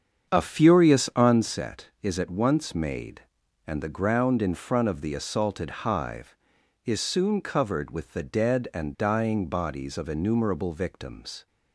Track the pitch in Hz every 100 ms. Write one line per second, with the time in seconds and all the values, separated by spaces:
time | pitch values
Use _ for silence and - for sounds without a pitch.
0 | _ _ _ - - - 156 175 165 135
1 | - - 120 117 107 - - - - _
2 | 104 90 90 90 120 156 - 85 78 64
3 | 57 - _ _ _ _ - 76 78 73
4 | 101 117 127 123 98 85 - 123 117 78
5 | 76 71 - 110 107 - 80 - 120 95
6 | 62 58 - _ _ _ _ _ - 107
7 | - 190 196 214 - 151 113 82 67 73
8 | - - 69 110 117 127 120 85 76 69
9 | 104 110 113 110 85 90 82 67 67 85
10 | 76 76 98 117 110 80 92 78 90 -
11 | 65 55 - - _ _ _